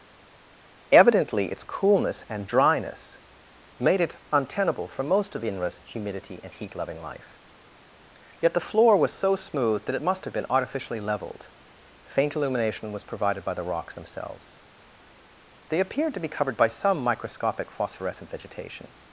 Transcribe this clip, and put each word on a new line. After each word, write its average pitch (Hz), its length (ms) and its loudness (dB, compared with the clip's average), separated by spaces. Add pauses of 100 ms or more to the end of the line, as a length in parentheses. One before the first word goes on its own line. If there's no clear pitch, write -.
(920)
Evidently 165 540 8
its - 180 -8
coolness 165 640 2
and 104 180 -6
dryness 131 720 2 (640)
made 175 220 4
it - 160 -2 (140)
untenable 143 560 0
for - 160 -6
most 190 300 0
of 113 80 -4
Inra's 95 420 -2
humidity 98 600 -8
and 92 80 -14
heat - 240 -12
loving 82 260 -6
life. - 360 -14 (1040)
Yet 165 120 4
the 175 60 0
floor 220 380 4
was 139 140 4
so 196 260 0
smooth 113 480 0
that 127 100 -2
it 135 80 -4
must 185 240 -2
have 120 80 -8
been 104 160 -4
artificially 127 500 -2
leveled. 104 500 -6 (540)
Faint 147 320 0
illumination 120 560 0
was 104 120 -8
provided 101 420 -2
by 92 80 -2
the 87 100 -4
rocks 85 320 -4
themselves. - 680 -12 (1040)
They 165 140 0
appeared 269 320 0
to - 80 -6
be 165 80 -4
covered 139 260 -2
by 113 140 4
some 170 340 0
microscopic 113 680 -4
phosphorescent - 600 -6
vegetation. - 560 -12 (260)